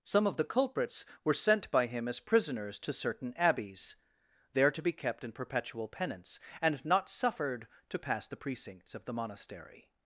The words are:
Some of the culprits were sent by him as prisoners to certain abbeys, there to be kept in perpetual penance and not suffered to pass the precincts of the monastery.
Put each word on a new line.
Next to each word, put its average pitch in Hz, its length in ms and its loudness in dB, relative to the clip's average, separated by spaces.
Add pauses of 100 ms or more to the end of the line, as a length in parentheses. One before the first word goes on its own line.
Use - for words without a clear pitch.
Some 208 220 4
of 160 120 0
the 151 80 2
culprits - 600 0 (180)
were 151 100 2
sent 214 360 4
by 127 160 4
him 120 220 -4
as 120 120 -2
prisoners 131 600 0
to - 140 -2
certain 123 420 -2
abbeys, 123 600 0 (580)
there 139 180 6
to 156 100 -6
be 170 100 0
kept 131 320 -4
in 113 80 -8
perpetual 120 560 -4
penance 113 520 -6 (200)
and 156 240 0
not 185 240 2
suffered 143 600 -2 (220)
to - 100 -4
pass 113 280 -2
the - 100 -10
precincts 107 580 -6
of 107 100 -12
the 123 80 -6
monastery. 104 760 -10 (140)